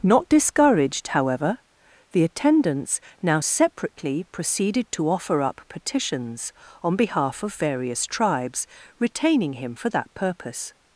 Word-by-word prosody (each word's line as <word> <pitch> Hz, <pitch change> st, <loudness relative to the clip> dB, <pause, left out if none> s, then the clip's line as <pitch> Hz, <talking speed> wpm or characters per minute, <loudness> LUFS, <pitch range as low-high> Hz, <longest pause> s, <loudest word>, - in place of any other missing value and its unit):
Not 250 Hz, -, +5 dB
discouraged, 290 Hz, -, +5 dB
however, 140 Hz, -, 0 dB, 0.5 s
the 175 Hz, -4 st, +4 dB
attendants 180 Hz, -, +2 dB, 0.2 s
now 155 Hz, -4 st, +3 dB
separately 155 Hz, -, 0 dB
proceeded 205 Hz, +7 st, -1 dB
to 160 Hz, -2 st, 0 dB
offer 170 Hz, -4 st, 0 dB
up 135 Hz, -, -3 dB
petitions 125 Hz, -, -4 dB, 0.3 s
on 170 Hz, +1 st, 0 dB
behalf 175 Hz, -, 0 dB
of 210 Hz, -1 st, -5 dB
various 125 Hz, -8 st, -2 dB
tribes, 185 Hz, -, -1 dB, 0.3 s
retaining 240 Hz, -, +1 dB
him 125 Hz, -2 st, -9 dB
for 235 Hz, -, -3 dB
that -, -, -3 dB
purpose. 180 Hz, -, -5 dB
170 Hz, 120 wpm, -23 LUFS, -, 0.5 s, Not